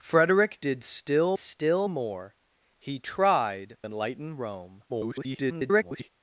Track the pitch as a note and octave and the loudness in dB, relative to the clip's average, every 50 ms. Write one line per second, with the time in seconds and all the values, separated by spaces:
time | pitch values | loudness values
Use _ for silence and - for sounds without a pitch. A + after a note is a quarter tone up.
0 | - - - E3 D#3+ E3+ F#3+ G3 G#3 G#3+ - _ - C#3+ C3+ B2 - - - - | -4 4 6 6 6 6 6 4 4 2 -2 _ -2 -2 -2 -2 -4 -4 -4 -4
1 | - - C#3 D3+ E3 F3+ F#3+ - - - - - D3+ D#3 E3+ F#3 G3+ G3+ F3 C#3 | -2 2 2 4 4 4 2 -2 -4 -10 -6 -2 2 2 2 2 2 0 -2 -2
2 | A#2+ A2 G2 F2+ F#2 G2 _ _ _ _ _ _ _ _ _ _ - C#3 C#3 C3 | -2 -4 -4 -6 -10 -14 _ _ _ _ _ _ _ _ _ _ -12 -10 -10 -8
3 | - - - - F#3+ G3 F#3 D3 A#2+ G#2+ G2 F#2+ G2 G2+ A2 _ - G#2+ G#2+ G#2+ | -8 -8 0 4 4 6 6 4 2 0 -2 -6 -10 -14 -16 _ -12 -8 -4 -4
4 | G#2+ A#2 B2+ C3+ D3 D#3 D#3+ C#3 A#2+ G#2+ G2+ F#2 F2+ F2+ F#2+ G2+ _ _ B2+ A2+ | -4 -4 -4 -6 -10 -10 -8 -6 -6 -6 -6 -10 -12 -16 -20 -20 _ _ -4 -4
5 | G#2+ A2+ B2+ - - C3 C3 - C3+ D3 E3 D#3+ C#3 B2+ G3 G#3+ A3 F3+ F#3 - | -4 -4 -6 -6 -6 -6 -6 -2 -2 -2 -2 -2 -2 2 2 0 0 -2 -10 -12
6 | - _ _ _ | -12 _ _ _